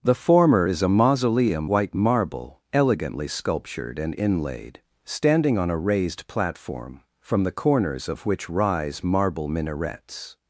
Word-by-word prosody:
The 125 Hz, 0 st, +4 dB
former 170 Hz, -, +5 dB
is 95 Hz, -2 st, -2 dB
a 95 Hz, -, +3 dB
mausoleum 115 Hz, -, +3 dB
white 100 Hz, 0 st, 0 dB
marble, 100 Hz, -, -1 dB
elegantly 80 Hz, -, 0 dB
sculptured -, -, -5 dB
and 80 Hz, 0 st, -5 dB
inlaid, 85 Hz, -11 st, -3 dB, 0.2 s
standing 150 Hz, -5 st, +2 dB
on 90 Hz, -2 st, -1 dB
a 85 Hz, -, -1 dB
raised 90 Hz, -2 st, -2 dB
platform, 65 Hz, +1 st, -6 dB, 0.2 s
from 95 Hz, -, -1 dB
the 90 Hz, -, -2 dB
corners 105 Hz, -, 0 dB
of -, -, -7 dB
which -, -, -3 dB
rise 85 Hz, -6 st, -2 dB
marble 90 Hz, -5 st, -1 dB
minarets. 80 Hz, -2 st, -7 dB
95 Hz, 135 wpm, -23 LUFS, 80-115 Hz, 0.2 s, former